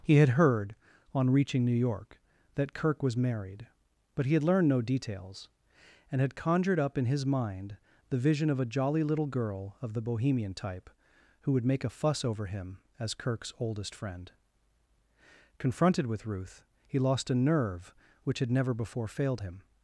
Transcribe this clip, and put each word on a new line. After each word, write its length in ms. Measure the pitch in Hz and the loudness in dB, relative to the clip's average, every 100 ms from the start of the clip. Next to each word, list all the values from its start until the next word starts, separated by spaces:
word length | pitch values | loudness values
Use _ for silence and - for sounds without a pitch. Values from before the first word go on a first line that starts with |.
He 120 | - | 6
had 140 | 147 147 | 8 8
heard, 460 | 123 160 113 101 - _ - _ | 8 6 4 -2 -10 _ -20 _
on 160 | 139 127 | 0 4
reaching 360 | 135 139 131 | 4 4 2
New 100 | 123 | 2
York, 440 | 120 123 95 - - _ _ _ | 2 0 -2 -10 -20 _ _ _
that 180 | - 143 | -4 -4
Kirk 300 | - 160 147 | -2 -2 0
was 140 | 135 117 | -2 0
married, 500 | 127 113 95 98 117 _ _ _ _ | 0 -2 -8 -14 -18 _ _ _ _
but 100 | - | -4
he 80 | 135 | 0
had 100 | 160 | 2
learned 240 | 151 190 160 | 4 4 4
no 140 | 131 | 4
details, 680 | 117 131 - 95 92 98 - _ _ _ - - _ | 0 -2 -4 -10 -12 -16 -20 _ _ _ -20 -20 _
and 80 | 135 | -2
had 160 | 135 | -2
conjured 440 | - 160 175 190 175 | -2 0 2 2 0
up 180 | 139 143 | 0 0
in 80 | |
his 200 | 120 143 | 0 0
mind 520 | 135 135 113 92 98 104 _ _ _ | 0 0 -2 -6 -10 -14 _ _ _
the 80 | 131 | 0
vision 320 | 139 147 156 | 2 2 0
of 100 | 131 | 0
a 60 | |
jolly 380 | 123 135 135 160 | -2 -2 0 0
little 240 | 151 156 151 | 0 0 -2
girl 500 | 127 110 95 98 - | -2 -2 -4 -10 -10
of 120 | 117 | -6
the 80 | 110 | -6
Bohemian 520 | 113 117 135 127 101 | -4 -2 0 0 -2
type, 360 | 92 101 92 - _ _ _ _ _ | -6 -8 -10 -14 _ _ _ _ _
who 100 | - | 0
would 140 | 131 | 0
make 180 | 120 135 | 2 0
a 60 | 117 | -2
fuss 360 | - 156 143 | -2 -2 0
over 220 | 123 107 101 | -4 -4 -6
him 320 | 98 90 95 _ _ | -8 -10 -14 _ _
as 140 | 113 | -8
Kirk's 400 | - 135 113 - - | -4 -6 -6 -8 -6
oldest 380 | 117 107 98 | -6 -4 -8
friend. 360 | - 107 90 92 _ _ _ _ _ _ _ _ _ - - _ _ | -8 -10 -10 -16 _ _ _ _ _ _ _ _ _ -20 -20 _ _
Confronted 480 | 131 - 175 185 127 | -4 4 4 4 -2
with 180 | 110 | -4
Ruth, 380 | 110 98 92 - _ _ _ | -6 -8 -8 -16 _ _ _
he 120 | 139 | 0
lost 300 | 131 131 - | 0 0 0
a 60 | |
nerve 580 | 127 131 160 110 90 90 _ _ _ | 2 4 2 0 -6 -14 _ _ _
which 160 | - 127 | -6 -2
had 100 | 120 | 0
never 240 | 127 127 | 2 0
before 340 | 113 110 127 110 | -2 -4 -4 -6
failed 340 | - 139 120 | -2 -2 -2
him. 200 | 98 95 _ _ | -6 -10 _ _